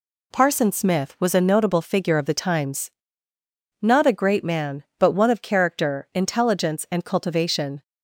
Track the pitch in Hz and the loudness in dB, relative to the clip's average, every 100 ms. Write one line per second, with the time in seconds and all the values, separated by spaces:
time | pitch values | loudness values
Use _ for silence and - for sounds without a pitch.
0 | _ _ _ - 277 285 214 - 190 165 | _ _ _ 2 2 4 0 2 0 0
1 | 135 - 180 185 185 208 214 175 - 202 | -2 -4 0 2 4 2 2 -2 0 -2
2 | 180 156 143 151 190 165 139 139 - _ | 0 0 0 -4 -2 -2 -4 -8 -12 _
3 | _ _ _ _ _ _ _ _ 208 262 | _ _ _ _ _ _ _ _ 2 4
4 | 302 196 190 202 165 165 147 139 _ _ | 4 2 0 0 -2 -4 -6 -8 _ _
5 | 180 175 233 233 - 196 175 - 151 139 | 2 4 2 0 -2 0 0 -2 -4 -4
6 | - 185 185 233 240 196 165 156 - 175 | -6 -4 -2 0 0 0 -2 -4 -6 -6
7 | - 180 180 165 165 - 143 139 _ _ | -4 -4 -2 -2 -2 -4 -6 -8 _ _